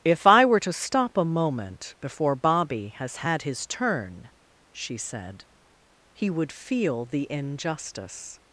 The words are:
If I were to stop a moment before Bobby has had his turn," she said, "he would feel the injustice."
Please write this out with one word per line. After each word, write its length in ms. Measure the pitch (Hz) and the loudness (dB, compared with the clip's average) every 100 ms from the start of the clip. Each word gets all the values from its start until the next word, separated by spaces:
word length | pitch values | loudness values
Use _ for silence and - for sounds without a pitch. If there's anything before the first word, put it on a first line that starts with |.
If 200 | 165 170 | 2 6
I 220 | 196 220 262 | 10 10 8
were 120 | 214 | 4
to 120 | 185 | 2
stop 420 | 165 - 269 247 | -6 0 0 2
a 100 | - | 0
moment 680 | 165 165 160 123 98 95 - - | 0 2 0 0 -6 -12 -16 -12
before 340 | 139 - 151 | -12 -2 0
Bobby 520 | 135 160 170 156 117 104 - | 2 2 2 0 -4 -8 -8
has 200 | 131 - | -10 -6
had 260 | 170 160 | -4 -2
his 240 | 147 127 - | -4 -8 -10
turn," 640 | - 240 160 95 90 117 _ _ _ _ | -4 -2 -2 -6 -14 -18 _ _ _ _
she 240 | - - 117 | -14 -10 -10
said, 480 | - 117 92 98 - _ _ _ _ _ _ | -8 -10 -12 -16 -20 _ _ _ _ _ _
"he 160 | - 202 | -6 -4
would 200 | 165 156 | -2 -4
feel 540 | - - 254 185 117 | -6 -6 -2 0 -2
the 260 | 120 147 143 | -4 -4 -4
injustice." 1080 | 147 139 143 170 151 - - 95 - - - _ | -6 -6 -6 -6 -8 -10 -14 -14 -14 -18 -20 _